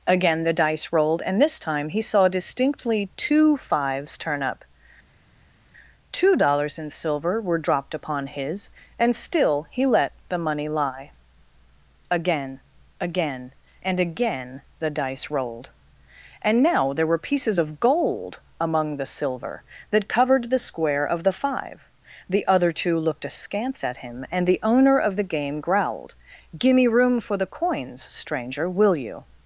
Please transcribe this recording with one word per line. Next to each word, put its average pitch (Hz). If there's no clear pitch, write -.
Again 175
the 165
dice 156
rolled, 160
and 190
this -
time 151
he 180
saw 202
distinctly 214
two 302
fives 143
turn 147
up. 127
Two 381
dollars 147
in 151
silver 165
were 170
dropped 147
upon 143
his, 143
and 233
still 165
he 262
let 165
the 175
money 151
lie. 143
Again, 151
again, 156
and 185
again 160
the 160
dice 135
rolled. 123
And 226
now 214
there 160
were 165
pieces 214
of 151
gold 190
among 156
the 135
silver -
that 208
covered 247
the 254
square 147
of 165
the 185
five. -
The 196
other 180
two 170
looked 160
askance -
at 123
him, 123
and 180
the 180
owner 269
of 190
the 196
game 147
growled: 143
"Gimme 254
room 247
for 208
the 190
coins, 151
stranger, 139
will 190
you?" 117